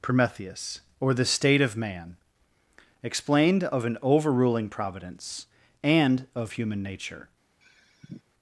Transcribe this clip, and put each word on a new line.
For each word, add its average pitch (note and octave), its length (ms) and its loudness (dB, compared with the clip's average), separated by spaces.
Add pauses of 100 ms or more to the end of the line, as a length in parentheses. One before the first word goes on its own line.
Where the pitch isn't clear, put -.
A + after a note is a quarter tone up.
PROMETHEUS, - 800 -2 (180)
OR C3+ 140 2
THE B2 120 2
STATE C#3 360 4
OF A2+ 160 0
MAN. F2+ 400 -8 (840)
EXPLAINED D#3 640 2
OF B2+ 200 -2
AN A#2 160 -2
OVERRULING B2+ 680 2
PROVIDENCE, F#2 760 -10 (380)
AND C#3+ 420 4 (100)
OF A2+ 180 -6
HUMAN G#2+ 300 -2
NATURE. F#2+ 480 -12 (1120)